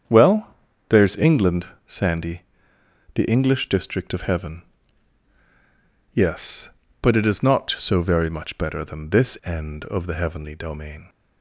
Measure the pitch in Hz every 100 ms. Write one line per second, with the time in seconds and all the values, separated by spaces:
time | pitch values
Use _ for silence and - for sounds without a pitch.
0 | _ 113 143 214 - _ _ _ _ 110
1 | 98 95 160 151 92 87 - - _ -
2 | 92 82 85 85 _ _ _ _ _ _
3 | _ - - 117 131 131 - 92 - 95
4 | - 92 - 90 98 82 _ _ _ _
5 | _ _ _ _ _ _ _ _ _ _
6 | _ - 90 78 - - - _ _ _
7 | 123 113 107 98 131 135 - - - 95
8 | 87 85 82 80 - - 80 78 78 78
9 | 76 101 131 - - 82 78 76 - 101
10 | 87 78 85 80 76 76 80 76 76 76
11 | 90 _ _ _